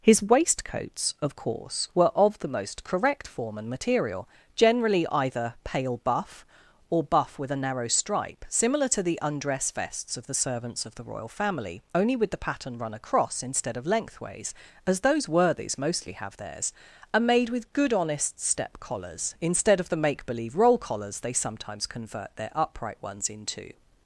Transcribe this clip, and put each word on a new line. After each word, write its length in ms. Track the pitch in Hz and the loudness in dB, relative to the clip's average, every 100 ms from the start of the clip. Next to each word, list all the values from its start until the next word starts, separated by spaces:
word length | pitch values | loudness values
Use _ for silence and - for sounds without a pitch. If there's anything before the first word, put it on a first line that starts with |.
His 220 | - 220 | 8 6
waistcoats, 880 | 202 247 349 - - - - - - - | 6 4 4 -2 -4 -8 -8 -6 -6 -2
of 140 | 147 | -6
course, 520 | - - 113 - - - | -4 -6 -6 -8 -8 -2
were 180 | 180 175 | 4 4
of 240 | - 208 208 | 6 4 4
the 80 | 156 | -6
most 360 | 120 101 - | -4 -6 -10
correct 440 | - 185 262 285 - | -4 0 0 0 -8
form 300 | - 113 107 | -8 -6 -6
and 120 | 110 | -8
material, 580 | 127 - 247 131 92 - - _ | -4 0 0 0 -4 -10 -20 _
generally 500 | - 226 240 226 190 160 | 4 6 6 4 2 2
either 420 | 147 135 127 117 - | 0 0 -2 -4 -6
pale 340 | - 147 131 123 | -6 -2 -2 -2
buff, 460 | - 123 - - - - - _ _ | 0 -2 -4 -16 -20 -20 -20 _ _
or 140 | 170 | 0
buff 340 | 147 160 - - | 4 2 2 -6
with 120 | 135 | -4
a 40 | |
narrow 320 | 139 131 131 117 | -2 -2 -2 2
stripe, 560 | - - 196 - - - | 0 2 -2 -2 -10 -4
similar 380 | - 226 294 262 | 0 2 2 2
to 140 | - | 2
the 160 | 175 165 | 0 0
undress 500 | 151 147 143 135 - | -2 -2 -2 -2 -2
vests 460 | - 90 - - - | -4 -6 -8 -8 -10
of 100 | - | -4
the 60 | |
servants 520 | 135 139 120 120 - | -2 0 -2 -6 -8
of 100 | 113 | -8
the 80 | - | -10
Royal 260 | 117 107 110 | -10 -10 -10
Family, 540 | - 208 170 98 90 _ | -2 -2 -2 -6 -10 _
only 200 | 175 214 | 2 2
with 160 | 262 208 | 2 0
the 60 | - | 0
pattern 400 | - 143 135 117 | -4 -4 -8 -8
run 160 | 113 | -8
across 500 | 107 - 254 123 - | -8 0 2 2 -2
instead 340 | 127 135 127 117 | -4 -4 -4 -4
of 80 | |
lengthways, 680 | 143 220 127 - 107 98 101 - - - | -2 -2 -2 -12 -12 -10 -12 -12 -20 -4
as 140 | - 185 | 0 4
those 300 | 269 302 196 | 4 2 2
worthies 480 | 165 180 139 104 - | 4 4 2 -4 -2
mostly 360 | 143 175 - | -2 -2 -6
have 220 | 90 98 | -10 -12
theirs, 380 | - 95 71 - - - - - | -10 -12 -6 -8 -8 -20 -20 0
are 60 | 220 | 2
made 300 | 240 240 240 | 6 4 4
with 220 | 240 - | -2 -2
good 220 | - 285 | 0 4
honest 480 | 214 165 147 - - | 4 2 0 -2 -2
step 380 | - - - - | -2 -2 -4 -8
collars, 560 | - 110 90 82 - - | -8 -8 -6 -6 -8 -2
instead 400 | 165 175 - 190 | 0 2 6 4
of 100 | 175 | 4
the 60 | |
make 300 | 165 151 139 | 0 0 0
believe 300 | - 117 117 | -6 -6 -4
roll 220 | 147 233 240 | 4 6 6
collars 420 | - 107 101 - | 0 -6 -6 -8
they 140 | 123 | -4
sometimes 520 | 127 120 110 - 104 | -2 -4 -6 -12 -8
convert 500 | - 120 113 110 98 | -8 -8 -8 -10 -10
their 160 | - 110 | -8 -6
upright 420 | 151 156 - 110 - | -2 -4 -4 -10 -8
ones 280 | 101 101 - | -12 -6 -6
into. 420 | 107 104 - 95 - _ _ | -6 -10 -10 -14 -18 _ _